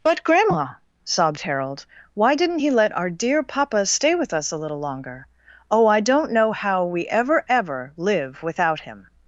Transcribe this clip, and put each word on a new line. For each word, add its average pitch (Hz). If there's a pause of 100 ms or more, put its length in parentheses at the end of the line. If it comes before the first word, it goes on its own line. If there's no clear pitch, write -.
"But, 330
grandma," 320 (380)
sobbed 156
Harold, 139 (300)
"why 226
didn't 339
He 294
let 220
our 180
dear 247
papa 240
stay 311
with 339
us 151
a 165
little 151
longer? 131 (420)
Oh 220
I 214
don't 254
know 220
how 190
we 175
ever, 254
ever 147
live 165
without 160
him!" 101 (200)